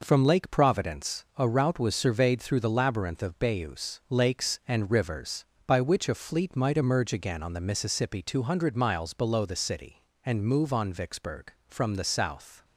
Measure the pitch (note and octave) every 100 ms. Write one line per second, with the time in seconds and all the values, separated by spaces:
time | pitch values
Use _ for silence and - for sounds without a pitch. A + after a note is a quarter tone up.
0 | - C#3+ C3+ F#3 - - C#3 G#2 F2+ D2
1 | - - - - B2 B2 D3 E3+ A#2 -
2 | C3 G#2+ B2+ B2 - B2 A2 A2+ C3+ A2+
3 | F#2 E2 G2 - A#2+ G2+ D#2 B1+ - -
4 | _ B2 B2+ B2 - - - A#2 G2 A#2
5 | F2 D2+ - - - _ - C3 B2+ F#3+
6 | - A#2 - E3 F#3 B2+ C3 D#3 B2+ B2+
7 | A#2+ G#2 G2 E2 E2+ E2+ F#2 - A2+ -
8 | A#2 G2+ - C#3 A#2+ F3+ D#3+ A2+ A#2+ F2
9 | E2 - A#2 A2+ G2 F#2 - E2+ - _
10 | _ _ - A2+ G#2 C#3 D#3 B2 G2 F2
11 | F2 - E2+ D#2 - _ _ - A#2 G2
12 | F2+ - F2+ C#2+ - - _